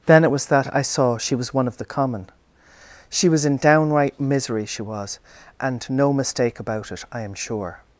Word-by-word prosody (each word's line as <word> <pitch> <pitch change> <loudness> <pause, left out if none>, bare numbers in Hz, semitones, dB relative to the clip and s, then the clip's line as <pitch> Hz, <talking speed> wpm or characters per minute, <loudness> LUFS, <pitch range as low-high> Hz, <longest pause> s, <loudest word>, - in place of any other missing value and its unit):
Then 160 0 +9
it 160 - +4
was 140 -1 0
that 140 -1 +2
I 135 - +2
saw 125 -4 +1
she 135 - -2
was 125 +2 -4
one 130 -2 +1
of 120 - -6
the - - -9
common; 120 -9 -4 0.8
she 180 - +3
was 160 -2 +3
in 140 -2 +2
downright 150 -1 +4
misery, 135 -6 -1
she 110 +1 -7
was, 105 -1 -8 0.4
and 125 -3 -4
no 140 +1 +2
mistake 130 -3 -1
about 110 -3 -7
it, 90 - -10
I 120 - -7
am 100 -2 -11
sure! 100 -2 -7
130 Hz, 205 wpm, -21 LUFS, 110-140 Hz, 0.8 s, Then